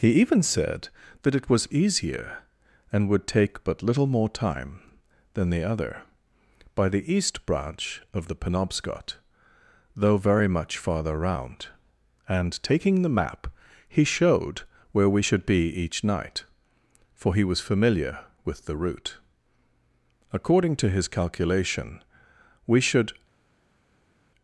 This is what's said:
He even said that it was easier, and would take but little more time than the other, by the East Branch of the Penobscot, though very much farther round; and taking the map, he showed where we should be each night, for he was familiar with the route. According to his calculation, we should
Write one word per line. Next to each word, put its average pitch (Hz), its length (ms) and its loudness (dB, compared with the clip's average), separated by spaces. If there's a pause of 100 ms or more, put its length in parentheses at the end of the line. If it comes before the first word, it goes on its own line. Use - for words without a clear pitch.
He 117 120 6
even 226 280 4
said 80 480 -2 (320)
that 139 140 0
it 135 120 -2
was 117 240 2
easier, 110 680 -2 (520)
and 104 160 0
would 101 200 2
take - 360 2
but - 200 -4
little 127 240 2
more 113 220 0
time 73 520 -6 (540)
than 90 160 0
the 85 120 0
other, 92 380 -4 (720)
by 95 160 2
the 101 240 0
East - 320 -2
Branch 76 560 -6 (100)
of 82 160 -6
the 85 60 -6
Penobscot, - 840 -6 (760)
though 104 220 4
very 104 300 2
much 82 320 -2
farther 78 400 -2
round; 76 480 -6 (600)
and 90 240 -2 (120)
taking 185 400 2
the 156 120 0
map, - 380 -4 (340)
he - 160 2
showed 147 600 0 (280)
where 101 160 4
we 101 140 4
should 98 260 0
be 87 220 4
each 85 340 -6
night, 101 440 -4 (680)
for 95 220 -2
he 104 80 4
was 90 160 0
familiar 98 640 0 (220)
with - 180 -6
the 76 140 -8
route. 85 400 -6 (1120)
According 165 460 0
to 107 120 0
his 95 200 -2
calculation, 87 920 -4 (640)
we 120 140 4
should 120 400 0 (1200)